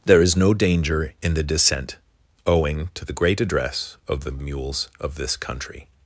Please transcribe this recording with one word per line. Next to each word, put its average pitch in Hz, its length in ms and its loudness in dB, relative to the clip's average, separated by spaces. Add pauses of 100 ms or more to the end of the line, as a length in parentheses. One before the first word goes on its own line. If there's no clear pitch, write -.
There 90 180 8
is 87 140 4
no 95 200 4
danger 80 640 0
in 82 140 0
the 78 80 0
descent, 73 540 0 (500)
owing 80 480 2
to - 100 -12
the 73 80 -10
great 87 260 0
address 73 580 -4 (100)
of 71 160 -4
the 64 80 -8
mules 69 580 -8 (100)
of 73 140 -8
this 69 240 -6
country. - 540 -12 (140)